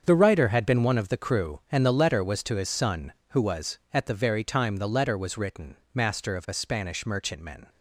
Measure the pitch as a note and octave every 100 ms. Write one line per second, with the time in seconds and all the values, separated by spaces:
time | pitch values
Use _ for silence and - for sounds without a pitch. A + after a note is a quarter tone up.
0 | - E3+ G#3 G3+ A#2 A#2+ A2 A#2+ A#2+ B2
1 | G2+ B2 - A#2+ D#2+ D2 _ C#3+ B2+ B2+
2 | D#3+ A#2 F#2+ G#2 - G#2 F#2 - A#2+ E2+
3 | C#2+ - _ C#3 G#2 E2+ - - _ C#3+
4 | - G2+ A#2 G#2+ A2 C3+ A#2 G2 G2+ A#2+
5 | C3+ G2+ F#2+ - G2 - D2 - _ B2
6 | A2+ - - F#2 - F#2 - A2+ F2+ E2+
7 | A2+ G2 - D2 D#2+ - - _